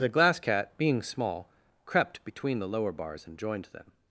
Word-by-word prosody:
The 130 - +4
Glass 170 +6 +7
Cat, 100 -3 0
being 145 -8 +3
small, - - -4 0.4
crept - - +1
between 135 -3 -3
the 95 -4 -4
lower 110 +1 -1
bars 80 0 -9
and 80 0 -15
joined 105 0 -4
them. - - -18
110 Hz, 190 wpm, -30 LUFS, 95-135 Hz, 0.4 s, Glass